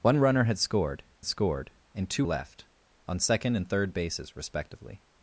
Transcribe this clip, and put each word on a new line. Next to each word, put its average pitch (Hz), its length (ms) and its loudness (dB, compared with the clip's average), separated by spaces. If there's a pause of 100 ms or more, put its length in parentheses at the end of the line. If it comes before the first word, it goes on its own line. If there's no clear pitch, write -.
One 127 160 6
runner 131 280 6
had 110 120 2
scored 76 460 0 (200)
scored, 76 480 -2 (240)
and 95 120 -4
two - 180 0
left, 76 440 -4 (420)
on 90 100 -2
second 117 380 0
and 92 120 -2
third 98 240 0
bases 85 440 -6
respectively. - 680 -10 (180)